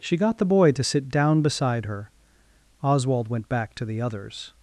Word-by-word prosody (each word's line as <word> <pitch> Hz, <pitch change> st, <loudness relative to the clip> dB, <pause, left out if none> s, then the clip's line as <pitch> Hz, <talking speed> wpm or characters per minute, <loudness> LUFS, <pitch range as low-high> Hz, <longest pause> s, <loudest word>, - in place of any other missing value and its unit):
She 175 Hz, -, -1 dB
got 220 Hz, +4 st, 0 dB
the 210 Hz, -, +2 dB
boy 185 Hz, -4 st, +6 dB
to 130 Hz, +1 st, -3 dB
sit 135 Hz, +1 st, -1 dB
down 150 Hz, +2 st, +3 dB
beside 125 Hz, -6 st, -1 dB
her, 105 Hz, 0 st, -10 dB, 0.7 s
Oswald 135 Hz, -4 st, +1 dB
went 115 Hz, -2 st, -6 dB
back 115 Hz, -5 st, -4 dB
to 120 Hz, -, -7 dB
the 110 Hz, 0 st, -6 dB
others. 110 Hz, -3 st, -8 dB
130 Hz, 195 wpm, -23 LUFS, 115-150 Hz, 0.7 s, boy